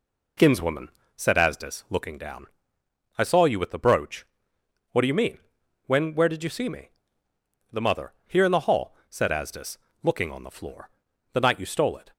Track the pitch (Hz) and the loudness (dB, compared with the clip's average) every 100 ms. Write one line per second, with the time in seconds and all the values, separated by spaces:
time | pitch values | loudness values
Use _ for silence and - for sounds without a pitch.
0 | _ _ _ - 160 107 85 76 64 _ | _ _ _ 4 4 6 -2 -6 -14 _
1 | _ - - 87 82 73 73 - _ 90 | _ -4 0 4 4 2 -12 -14 _ -6
2 | - 73 73 64 65 _ _ _ _ _ | -6 -12 -12 -14 -20 _ _ _ _ _
3 | _ - 110 175 165 101 87 85 123 92 | _ -6 2 4 4 2 -4 0 4 4
4 | 73 - _ _ _ _ _ _ _ 123 | 0 -14 _ _ _ _ _ _ _ 0
5 | 127 160 240 - _ _ _ _ - 135 | 0 0 -2 -6 _ _ _ _ -2 0
6 | 160 156 165 160 160 - 247 143 - _ | 0 0 0 0 -8 -6 -8 -8 -16 _
7 | _ _ _ _ _ _ _ 110 113 90 | _ _ _ _ _ _ _ -2 -2 -2
8 | 65 _ _ 175 190 175 143 117 - _ | -6 _ _ 2 4 2 2 0 -2 _
9 | _ - 92 76 73 - - - _ _ | _ -4 -2 -2 -6 -12 -14 -16 _ _
10 | 160 - 82 67 64 - 78 65 - _ | -4 -2 -6 -8 -16 -12 -14 -14 -20 _
11 | _ _ _ 131 123 113 92 - 139 69 | _ _ _ 0 0 0 -6 0 -2 -2
12 | - | -16